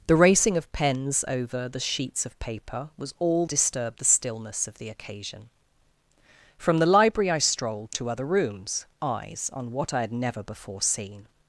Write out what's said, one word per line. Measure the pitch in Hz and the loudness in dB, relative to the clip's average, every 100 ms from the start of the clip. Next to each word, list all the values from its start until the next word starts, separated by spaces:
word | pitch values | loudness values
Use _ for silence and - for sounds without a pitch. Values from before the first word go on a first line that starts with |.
| - | 6
The | |
racing | 160 180 196 226 175 | 8 8 8 4 2
of | - | -2
pens | - 143 131 135 139 - | 0 0 2 0 -2 -2
over | 131 120 127 127 | -4 -4 -6 -6
the | 127 | -4
sheets | - - 131 - | -4 -2 -4 -4
of | - - | -6 -6
paper | - 110 - 120 151 - | -8 -8 -8 -8 -8 -10
was | 139 - | -12 0
all | 175 165 170 | 2 2 2
disturbed | 143 - 131 117 - | 0 0 0 -6 -2
the | |
stillness | - - 127 113 110 - - | 2 2 0 -6 -8 -6 -6
of | - | -8
the | 110 | -12
occasion. | 110 - 104 101 101 113 _ _ _ _ _ _ _ _ - - _ | -12 -14 -12 -12 -14 -20 _ _ _ _ _ _ _ _ -20 -20 _
From | - 165 | 2 4
the | 160 | 6
Library | 196 220 214 190 | 8 6 4 0
I | 160 | 2
strolled | - - 120 107 110 | 0 0 -4 -6 -8
to | - 120 | -6 -4
other | 117 | -4
rooms, | 139 190 139 101 92 - - _ | 0 2 0 -4 -6 -8 -8 _
eyes | 147 110 104 110 - | -4 -4 -6 -8 -8
on | 135 120 | -6 -6
what | 127 160 | -4 -2
I | 131 | -2
had | 110 | -2
never | 120 123 113 | -2 -2 -4
before | 101 107 - 95 | -10 -12 -12 -4
seen. | - - 98 101 104 _ | -2 -2 -6 -14 -20 _